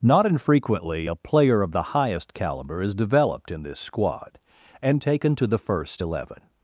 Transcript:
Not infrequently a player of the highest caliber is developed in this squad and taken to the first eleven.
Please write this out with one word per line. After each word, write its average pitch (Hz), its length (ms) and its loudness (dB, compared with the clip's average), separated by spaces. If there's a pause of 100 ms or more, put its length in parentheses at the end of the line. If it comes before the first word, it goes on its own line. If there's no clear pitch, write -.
Not 156 220 6
infrequently 101 800 2
a 82 100 -2
player 131 460 2
of 90 100 -2
the 87 100 0
highest 123 520 -4
caliber 76 480 -6
is 101 140 -2
developed 110 560 0
in 78 120 -8
this 71 160 -10
squad - 600 -6 (420)
and 139 200 2
taken 147 360 0
to 123 100 0
the 107 100 0
first 90 460 -4
eleven. 82 380 -6 (240)